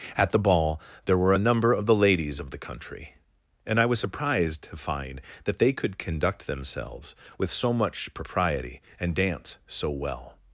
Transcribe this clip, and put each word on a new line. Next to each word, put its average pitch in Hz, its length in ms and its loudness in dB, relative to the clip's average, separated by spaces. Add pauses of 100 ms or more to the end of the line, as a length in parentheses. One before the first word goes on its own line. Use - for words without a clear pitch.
(180)
At 101 140 2
the 110 80 4
ball, 82 420 4 (240)
there 92 120 4
were 92 160 6
a 98 60 6
number 117 340 4
of 104 140 0
the 110 100 6
ladies 82 440 2
of 69 120 -10
the - 60 -12
country, - 580 -14 (500)
and 110 140 2
I 117 60 4
was 120 140 4
surprised 98 640 0
to - 120 -16
find 69 460 -6 (220)
that - 160 -2
they 127 140 6
could 98 240 -6
conduct 85 500 -4
themselves 65 680 -6 (220)
with 95 140 -2
so 120 220 2
much - 400 -2
propriety, 71 680 -2 (180)
and 85 160 -2
dance 92 500 -2
so - 240 -2
well. 69 500 -6 (140)